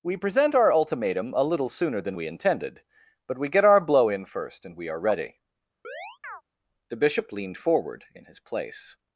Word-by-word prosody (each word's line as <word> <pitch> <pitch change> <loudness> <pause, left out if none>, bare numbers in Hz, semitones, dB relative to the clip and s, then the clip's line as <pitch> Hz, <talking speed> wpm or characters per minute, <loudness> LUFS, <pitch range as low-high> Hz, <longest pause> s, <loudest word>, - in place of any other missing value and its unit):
We 180 +2 -4
present 270 +10 +1
our 245 - +6
ultimatum 155 -1 -1
a - - +3
little 140 -4 -2
sooner 135 - -3
than 95 -1 -7
we 85 -3 -7
intended, 195 - -3 0.4
but 130 +1 -7
we 145 0 -3
get 200 +6 +4
our 205 -1 +9
blow 150 - +4
in 95 -1 -5
first - - -10
and 85 -3 -17
we 85 -1 -10
are 80 0 -7
ready." - - -3 1.5
The 120 - -9
Bishop 150 +5 0
leaned 95 -3 -9
forward 420 - -2
in - - -22
his - - -19
place. 435 -4 -9
150 Hz, 185 wpm, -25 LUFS, -, 1.5 s, our